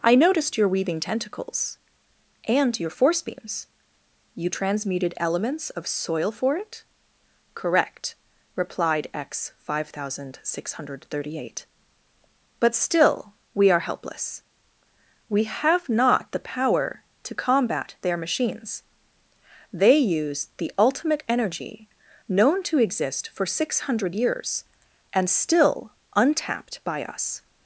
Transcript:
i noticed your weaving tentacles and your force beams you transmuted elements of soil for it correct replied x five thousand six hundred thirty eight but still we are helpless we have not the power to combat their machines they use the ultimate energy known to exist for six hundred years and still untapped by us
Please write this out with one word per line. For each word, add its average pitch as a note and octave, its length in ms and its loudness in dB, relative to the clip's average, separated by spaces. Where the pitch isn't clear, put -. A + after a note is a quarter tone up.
i A#3 120 8
noticed D#4+ 420 4
your G#3 100 4
weaving F#3+ 320 0
tentacles - 760 -6
and B3+ 320 2
your - 100 -2
force D#4 320 2
beams - 460 -10
you E3+ 160 -4
transmuted F#3+ 680 -2
elements F#3 520 -2
of - 180 -10
soil E3 440 -2
for C4 260 0
it - 280 -12
correct - 640 -2
replied E3 580 -2
x - 440 -8
five D3+ 320 -4
thousand C#3 520 -10
six - 320 -8
hundred C#3 380 -12
thirty D3 280 -6
eight - 280 -12
but A#3 140 4
still - 600 2
we G3+ 160 6
are E3+ 160 4
helpless - 560 -10
we G#3+ 140 2
have D#4+ 440 0
not A#3 440 2
the B3+ 80 -4
power A3 640 -2
to - 140 -10
combat B3 680 0
their F3 160 0
machines - 640 -4
they G#3+ 280 6
use D#3 580 -2
the E3 220 -4
ultimate C#4 500 2
energy A3 600 -4
known B3+ 360 4
to D#4 160 0
exist D#3 500 0
for - 160 -4
six - 360 -2
hundred G#3+ 340 -2
years - 480 -2
and F#3 160 2
still - 640 2
untapped - 680 0
by D3+ 200 -4
us - 400 -8